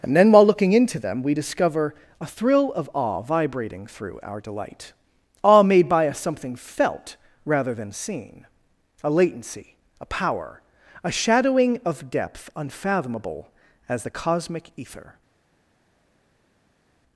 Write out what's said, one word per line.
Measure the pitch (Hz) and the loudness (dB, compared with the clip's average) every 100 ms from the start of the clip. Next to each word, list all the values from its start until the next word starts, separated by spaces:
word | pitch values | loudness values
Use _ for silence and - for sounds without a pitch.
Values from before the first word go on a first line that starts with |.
And | - 151 | 2 4
then, | 208 | 8
while | 214 | 8
looking | 208 - 185 | 8 4 4
into | 220 247 156 | 4 2 -2
them, | 101 113 | -6 -4
we | 135 | -2
discover | 147 143 - 175 156 151 - _ _ | -2 -4 -2 -2 0 -4 -6 _ _
a | 160 | -16
thrill | - 233 277 277 | -4 2 2 2
of | 180 139 | -4 -6
awe | 143 117 90 | -4 -2 -4
vibrating | 117 165 151 131 110 90 104 | -2 -2 -2 -4 -8 -10 -16
through | - 101 - | -12 -12 -10
our | - 104 | -12 -12
delight, | 107 104 - - - _ _ _ _ _ | -10 -10 -10 -14 -20 _ _ _ _ _
awe | 202 208 | 6 8
made | 196 190 160 | 8 4 4
by | 165 | 2
a | 156 | 2
something | 135 175 147 131 123 | -2 -8 -8 -10 -12
felt | - - 277 - - - _ _ | -14 -2 -2 -2 -16 -20 _ _
rather | 147 147 127 | -2 -2 -2
than | 113 104 | -6 -10
seen: | 104 - 170 - 87 _ _ _ _ _ _ | -12 -10 -10 -12 -20 _ _ _ _ _ _
a | 143 | -2
latency, | 156 180 120 113 104 - _ _ _ | 2 2 0 -14 -16 -18 _ _ _
a | - | -10
power, | - 180 107 76 - _ _ _ - | -4 -2 -4 -8 -16 _ _ _ -10
a | 180 | -6
shadowing | - - 233 262 262 247 233 | -4 2 2 4 2 2 0
of | 175 147 131 | -4 -6 -6
depth | 139 90 - - - | -4 -4 -10 -16 -12
unfathomable | 147 - 196 196 127 113 92 73 - _ _ _ - | -12 -8 -4 -2 -4 -8 -8 -12 -16 _ _ _ -8
as | 123 | -6
the | 113 | -6
cosmic | - 165 170 160 165 - - | -6 -2 -2 -4 -12 -12 -18
Ether. | 123 - - _ _ _ _ _ _ _ _ _ _ _ _ _ _ _ _ _ _ _ _ | -16 -18 -20 _ _ _ _ _ _ _ _ _ _ _ _ _ _ _ _ _ _ _ _